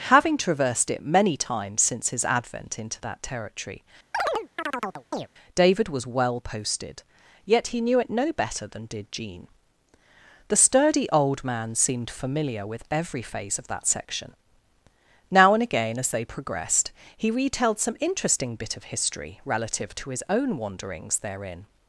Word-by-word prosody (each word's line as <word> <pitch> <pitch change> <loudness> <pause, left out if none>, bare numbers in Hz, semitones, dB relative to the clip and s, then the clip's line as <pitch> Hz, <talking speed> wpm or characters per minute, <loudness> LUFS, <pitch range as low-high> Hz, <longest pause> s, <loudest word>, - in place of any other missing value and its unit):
Having 295 +4 +7
traversed 140 - +1
it - - -5
many 185 +1 +4
times 105 -3 0
since 125 -3 +3
his 125 -3 -1
advent 120 -1 -3
into 110 0 -8
that - - -10
territory, - - -9 1.7
David 185 +3 +5
was 130 -4 -5
well 125 -1 -1
posted, 105 -3 -5 0.4
yet 230 +3 +3
he 240 -1 -4
knew 245 +2 +3
it 240 - 0
no 255 +9 0
better 105 - -4
than 110 +3 -13
did 110 -2 -11
Jean. 90 -9 -10 1.0
The 210 - 0
sturdy 290 +5 +7
old 140 -3 +2
man 115 -3 -5
seemed 120 -2 +2
familiar 130 -6 -4
with 115 +2 -10
every 150 -4 -3
phase 100 0 -4
of - - -15
that - - -7
section. - - -1 0.9
Now 190 +2 +9
and 225 - +2
again 115 - -1
as 130 - +1
they 115 - -2
progressed 115 - 0 0.2
he 220 0 -1
retailed 245 -4 0
some 235 -1 0
interesting 290 - +1
bit 110 -1 -6
of - - -16
history - - -3
relative 110 0 -3
to 135 - -8
his 125 - -5
own 235 +4 0
wanderings 100 -4 -4
therein. 95 -2 -10
130 Hz, 150 wpm, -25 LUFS, -, 1.7 s, Now